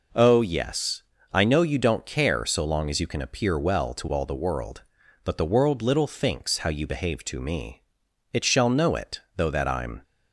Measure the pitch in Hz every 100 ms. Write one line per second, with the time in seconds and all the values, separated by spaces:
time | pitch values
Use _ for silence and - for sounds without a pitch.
0 | _ 113 120 120 107 78 - - - -
1 | _ _ _ 95 104 147 170 143 117 110
2 | - 147 135 64 - - 76 78 76 73
3 | 82 78 67 - 104 78 80 95 62 -
4 | 82 71 69 67 87 71 53 - _ _
5 | _ _ - - 80 113 147 131 113 143
6 | 147 - 131 - - - - 73 76 76
7 | 90 73 - 64 65 80 57 - _ _
8 | _ _ _ 120 - 135 120 131 165 67
9 | - - _ - 82 71 67 64 60 52
10 | _ _ _